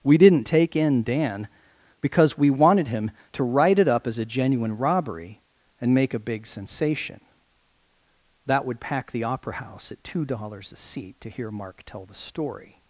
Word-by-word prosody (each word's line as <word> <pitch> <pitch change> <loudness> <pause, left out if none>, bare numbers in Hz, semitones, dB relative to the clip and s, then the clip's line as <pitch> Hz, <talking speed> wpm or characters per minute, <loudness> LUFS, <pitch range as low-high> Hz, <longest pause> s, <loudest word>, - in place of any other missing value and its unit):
We 145 +3 +7
didn't 175 - +8
take 165 0 +2
in 150 -6 +2
Dan 120 -4 -3 0.5
because 150 +2 +3
we 145 0 +5
wanted 155 +6 +5
him 110 -2 -4 0.2
to 140 - -2
write 145 +11 +4
it 200 - +5
up 120 +2 +1
as 120 0 -4
a 115 - -3
genuine 120 -2 -1
robbery 110 - -3 0.4
and 120 +1 +2
make 130 0 +2
a 115 - -3
big 110 0 -8
sensation. 135 +9 -4 1.3
That 135 0 +1
would 120 -2 -7
pack 135 -3 -6
the 115 -2 -4
opera 130 +3 -5
house - - -12
at - - -17
two 165 -5 -5
dollars 105 -6 -9
a - - -21
seat 95 - -9
to 115 - -11
hear 115 0 -9
Mark 100 -3 -12
tell 95 -3 -15
the 100 - -25
story. - - -9
125 Hz, 180 wpm, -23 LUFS, 110-145 Hz, 1.3 s, didn't